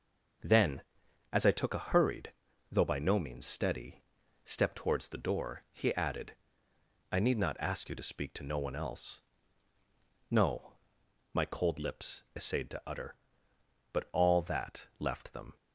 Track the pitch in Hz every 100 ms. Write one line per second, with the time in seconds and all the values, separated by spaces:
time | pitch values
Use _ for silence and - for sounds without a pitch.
0 | _ _ _ _ 85 110 87 69 - _
1 | _ _ _ 104 104 - - - - 175
2 | 117 57 - _ _ _ _ 104 78 71
3 | 80 104 71 62 - - 98 67 60 -
4 | _ _ _ _ - - 101 - 90 73
5 | - - 92 98 62 62 _ - 127 -
6 | 76 62 - - _ _ _ _ _ _
7 | _ 92 113 117 87 - 82 92 - 67
8 | - - 71 - 71 73 69 69 76 57
9 | - - _ _ _ _ _ _ _ _
10 | _ _ _ 113 85 62 - - _ _
11 | _ _ _ 80 78 - 85 78 73 -
12 | - - _ - - 73 65 - - 73
13 | 67 - _ _ _ _ _ _ _ 76
14 | - 82 90 87 85 73 50 - - _
15 | 71 62 - 57 55 - _